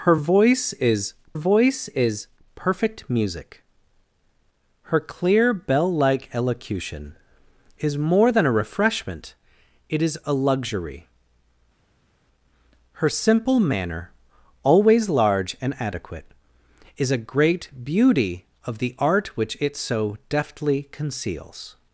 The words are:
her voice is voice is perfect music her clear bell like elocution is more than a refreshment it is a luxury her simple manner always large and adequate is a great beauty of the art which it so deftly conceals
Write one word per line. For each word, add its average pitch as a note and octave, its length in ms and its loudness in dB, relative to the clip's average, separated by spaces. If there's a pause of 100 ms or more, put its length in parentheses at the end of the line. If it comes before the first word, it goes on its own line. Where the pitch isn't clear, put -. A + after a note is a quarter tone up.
her E3+ 100 6
voice G3 680 2
is A2 320 0 (200)
voice G#3 640 0
is A#2 300 -2 (280)
perfect A3 520 -4
music G#2 560 -4 (1200)
her D#3+ 140 0
clear G#3+ 540 2
bell E3+ 400 0
like C3+ 400 0
elocution G2+ 840 -6 (600)
is D3 200 -4
more F#3 340 2
than G#3 140 2
a C3 60 2
refreshment A2 840 -2 (560)
it D#3 100 -2
is D#3 240 -2
a D3 80 -2
luxury B2 760 -2 (1800)
her D#3 160 0
simple A3+ 500 2
manner F2+ 500 -2 (540)
always G#3 460 6
large G#2 520 2
and C3 180 -4
adequate F#2 460 -8 (720)
is C3 140 -2
a A#2+ 140 -2
great D#3+ 440 0 (140)
beauty C#3+ 640 2 (200)
of A2+ 140 -8
the B2 180 -4
art F3+ 400 -2
which A2 220 -4
it C#3+ 180 -4
so G#2+ 400 -4 (100)
deftly D3 640 -4
conceals - 840 -10 (180)